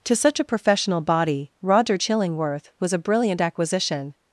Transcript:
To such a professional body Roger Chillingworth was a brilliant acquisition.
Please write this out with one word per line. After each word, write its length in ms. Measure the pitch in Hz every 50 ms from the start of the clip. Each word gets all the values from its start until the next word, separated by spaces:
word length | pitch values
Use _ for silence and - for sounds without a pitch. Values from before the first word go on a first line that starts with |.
| _
To 100 | - 240
such 240 | - - 294 294 -
a 40 | 294
professional 580 | - 233 208 - 214 202 - - 196 185 170
body 500 | 151 175 165 165 165 156 147 139 143 - _ _
Roger 360 | - 190 196 220 240 - 202
Chillingworth 760 | 175 - - 220 220 196 175 160 156 160 147 143 151 _ - _ _
was 140 | 185 175
a 60 | 190 175
brilliant 420 | 165 - 208 233 247 208 180 175
acquisition. 760 | 175 170 _ - 170 - 190 185 - - 160 143 139 143 143 _ _ _